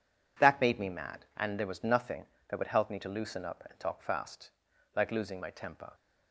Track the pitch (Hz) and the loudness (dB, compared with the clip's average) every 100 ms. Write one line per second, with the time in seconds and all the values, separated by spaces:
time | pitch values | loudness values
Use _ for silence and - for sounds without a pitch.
0 | _ _ _ - 139 139 123 117 95 87 | _ _ _ 6 6 8 4 4 -2 -4
1 | 64 - - - 104 101 101 92 113 120 | -8 -10 -14 -4 -4 -2 -4 -2 4 4
2 | - 78 - _ _ 98 95 113 104 98 | 4 -10 -10 _ _ -4 2 2 2 -4
3 | 95 101 107 92 87 - - - 85 - | -6 -6 -4 -6 -8 -10 -14 -6 -6 -6
4 | - 85 - - - _ _ _ _ - | -4 -4 -4 -14 -20 _ _ _ _ -2
5 | 104 113 95 92 87 - 92 80 - - | 0 0 -4 -8 -10 -10 -12 -12 -16 -18
6 | _ _ _ | _ _ _